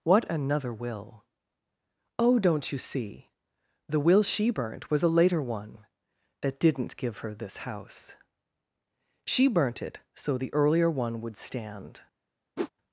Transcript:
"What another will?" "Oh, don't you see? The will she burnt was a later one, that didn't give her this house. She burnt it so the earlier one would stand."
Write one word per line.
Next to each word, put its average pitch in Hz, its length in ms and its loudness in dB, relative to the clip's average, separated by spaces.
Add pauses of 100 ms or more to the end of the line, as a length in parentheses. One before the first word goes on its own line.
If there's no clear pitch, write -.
"What 196 260 4
another 143 440 -2
will?" 110 520 -8 (920)
"Oh, 240 220 4
don't 165 320 2
you 139 60 -4
see? 107 540 -6 (560)
The 151 120 0
will 180 240 6
she 208 260 0
burnt 120 420 -4
was 151 140 2
a 170 40 4
later 170 340 4
one, 110 440 -8 (560)
that 139 180 -2
didn't 151 360 2
give 117 220 -6
her 107 160 -8
this 107 240 -12
house. - 580 -10 (1080)
She 269 220 2
burnt 156 340 2
it - 180 -8 (140)
so 131 240 -2
the 127 160 -6
earlier 160 360 4
one 117 320 -2
would 113 140 -8
stand." 110 680 -10 (920)